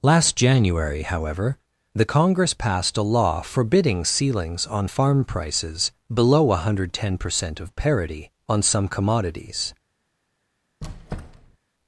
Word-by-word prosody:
Last 160 +4 +6
January, 85 - +2
however, 90 - -4 0.3
the 110 0 +1
Congress 180 +4 +3
passed 90 -5 -1
a 110 - +1
law 115 0 +1
forbidding 125 - +1
ceilings 95 - 0
on 105 -3 -4
farm 135 +5 +1
prices 80 +4 -2 0.2
below 130 +6 +5
one 145 - +2
hundred 95 -5 -3
ten 95 -4 -3
percent 90 -2 -3
of 90 +8 -14
parity 115 - -3 0.2
on 105 -2 +1
some 100 -1 +3
commodities. 100 -3 -3
105 Hz, 115 wpm, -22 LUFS, 90-130 Hz, 0.3 s, Last